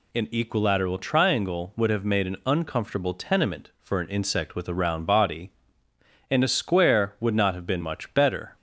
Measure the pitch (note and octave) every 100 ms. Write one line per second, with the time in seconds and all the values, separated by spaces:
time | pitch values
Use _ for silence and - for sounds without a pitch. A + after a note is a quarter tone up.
0 | _ A#2+ A2 A#2 A2+ A2 G#2 G2 F#2+ F#2
1 | - D#3 F#3 C3 F#2+ F2 F2+ A2+ A2+ G#2+
2 | G#2 G2+ F#2 F#2+ C3 D3+ D#3 B2 G#2+ G2+
3 | F2+ F#2 - F#3+ B2 D#2 - _ _ F#2+
4 | E2+ G2+ G2 F2+ D#2 F2+ F2 F2 F2 E2
5 | E2 G#2 G2 D#2+ F#2 _ _ _ _ _
6 | _ _ _ C3 B2+ - - F#3 E3 A2+
7 | G2 - A#2 A2 G2+ F2+ F2 F2+ E2 D#2
8 | - - C#3+ F2 - -